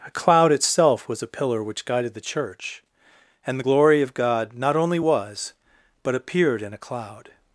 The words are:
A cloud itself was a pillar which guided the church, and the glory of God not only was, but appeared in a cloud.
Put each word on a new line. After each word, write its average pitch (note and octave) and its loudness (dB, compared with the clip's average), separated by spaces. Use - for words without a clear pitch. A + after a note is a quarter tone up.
A - -18
cloud E3 4
itself C#3+ 2
was A2+ -6
a A#2 -8
pillar A#2 -4
which G#2+ -10
guided A#2+ -4
the G#2+ -14
church, - -10
and C3 -4
the C3 -6
glory C#3+ 4
of B2+ -4
God A#2 -2
not C3+ -2
only E3+ 0
was, A2+ -2
but C3 -2
appeared C3 0
in G2+ -10
a G#2 -16
cloud. A2+ -14